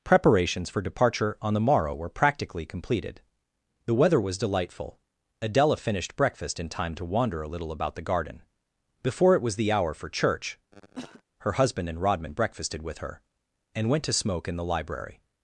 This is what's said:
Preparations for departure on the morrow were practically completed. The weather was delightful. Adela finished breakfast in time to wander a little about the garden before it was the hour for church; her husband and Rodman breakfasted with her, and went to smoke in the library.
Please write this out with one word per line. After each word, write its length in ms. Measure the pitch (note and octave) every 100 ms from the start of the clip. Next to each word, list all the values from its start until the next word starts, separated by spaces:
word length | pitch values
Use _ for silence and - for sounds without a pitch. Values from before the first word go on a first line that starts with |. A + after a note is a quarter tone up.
Preparations 640 | - - E3 G#2 F2 F2+ F2
for 120 | A2
departure 560 | F#2 - A#2+ - G#2+ -
on 120 | G#2+
the 60 | G#2+
morrow 340 | A#2 C#3 D#2
were 160 | C#2+ E2
practically 560 | - D3 - G2 F2 D#2+
completed. 540 | F#2 - A2+ - - _ _ _ _ _ _ -
The 80 |
weather 260 | A#2 F3 D3+
was 180 | G2 F#2+
delightful. 600 | A2 F#2+ F2+ - - _ _ _ _ _
Adela 340 | A2 B2+ D3 A#2
finished 420 | - G2 - -
breakfast 420 | C#3 - D#2 -
in 100 | E2
time 260 | - E2+
to 100 | D#2+
wander 380 | F2 G2+ B2 E2
a 60 | D2+
little 240 | E2+ D#2+
about 220 | D#2+ D2+
the 80 | -
garden 400 | E2 F2+ D2+ C#2 _ _ _ _ _ _
before 340 | C3 - F#3
it 80 | F#3
was 120 | A#2
the 160 | G2 G#2
hour 240 | G#2 E2
for 140 | D2 E2
church; 500 | - C#3 D#2 - - _ - - - - - _ _
her 140 | G#2+
husband 340 | F#2+ C3 - E2+
and 140 | E2
Rodman 300 | F#2+ F#2 D#2
breakfasted 500 | D2 A2 - D#2+ D#2+
with 180 | D#2+ D2+
her, 220 | C#2+ - _ _ _ _ _ A2+
and 140 | A2
went 140 | D3+ -
to 80 |
smoke 340 | - A2 F2 -
in 80 | F2
the 80 |
library. 560 | F2 E2 D#2 C2+ - - _ _